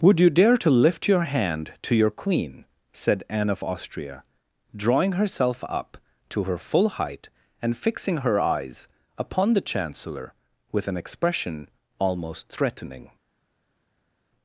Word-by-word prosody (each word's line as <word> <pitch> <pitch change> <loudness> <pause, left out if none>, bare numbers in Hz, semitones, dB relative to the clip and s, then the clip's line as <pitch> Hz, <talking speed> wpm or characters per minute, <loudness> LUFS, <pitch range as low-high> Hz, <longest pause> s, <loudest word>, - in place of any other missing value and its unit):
"Would 180 +1 +8
you 175 0 +8
dare 210 +11 +7
to 165 -9 +3
lift 155 +7 +4
your 185 -4 +4
hand 90 - -2
to - - 0
your 110 -2 +5
queen?" 105 - -3 0.3
said - - +1
Anne 105 -1 0
of 100 - -4
Austria, 70 -6 -7 0.5
drawing 125 - +2
herself 130 - 0
up - - -6 0.3
to 100 - -1
her 90 -1 -2
full - - +2
height, - - -6 0.3
and 120 0 -1
fixing 195 - -1
her 120 -7 +1
eyes 65 -2 -2 0.3
upon 195 +5 +1
the 200 -4 +3
chancellor 85 -7 -4 0.4
with - - -2
an 95 - -2
expression 90 - -3 0.3
almost 90 -4 -3
threatening. 65 -1 -5
120 Hz, 135 wpm, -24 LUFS, -, 0.5 s, Would